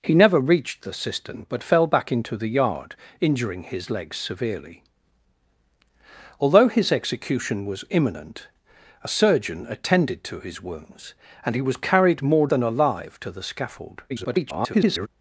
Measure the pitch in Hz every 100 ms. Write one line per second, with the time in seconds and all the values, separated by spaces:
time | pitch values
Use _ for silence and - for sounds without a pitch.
0 | - 160 208 175 131 175 - - 98 -
1 | - - - - - 120 - 170 165 147
2 | - 123 - 107 113 127 123 76 - -
3 | - _ 165 135 113 90 82 92 87 107
4 | 80 - - 92 117 92 73 - _ _
5 | _ _ _ _ _ _ _ _ _ _
6 | - - - - 143 185 247 240 185 131
7 | - 120 - 127 - 104 98 95 - 180
8 | 131 78 76 - - _ _ _ - _
9 | - - 214 156 - 82 117 113 - 185
10 | 143 90 - - 92 85 92 80 - -
11 | - - - - - 113 131 123 - 185
12 | 185 156 139 156 147 135 120 117 147 90
13 | - - - 95 - - 127 - 80 -
14 | - 123 - 180 143 85 113 214 185 -
15 | 101 _